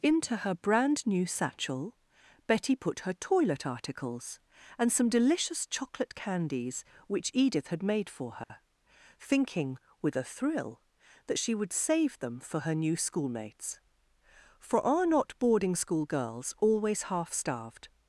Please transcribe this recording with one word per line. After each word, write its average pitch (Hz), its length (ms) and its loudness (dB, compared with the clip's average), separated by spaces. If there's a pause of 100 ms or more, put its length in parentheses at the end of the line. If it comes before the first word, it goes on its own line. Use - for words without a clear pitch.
Into 302 340 2
her 190 180 -2
brand 247 500 2
new 185 220 2
satchel 143 680 -4 (520)
Betty 226 280 2
put - 260 -4
her 185 120 -4
toilet 277 540 0
articles 120 720 -8 (400)
and 240 120 4
some 240 180 4
delicious 247 580 2
chocolate - 480 -6
candies 143 680 -2 (240)
which - 280 -2
Edith 247 320 4
had 170 160 -4
made 208 260 0
for 123 240 -8
her, - 240 -12 (600)
thinking, 170 580 0 (240)
with 151 140 0
a 131 80 0
thrill, - 580 -4 (460)
that - 120 0
she - 160 0
would 208 200 -2
save 320 460 2
them 120 200 -6
for - 200 -4
her 160 140 -2
new 160 220 2
schoolmates, 120 840 -6 (760)
for - 280 0
are 339 200 2
not 320 320 2
boarding 202 380 4
school 160 300 -2
girls 123 540 -4
always 214 440 2
half 170 300 -4
starved 117 560 -6 (200)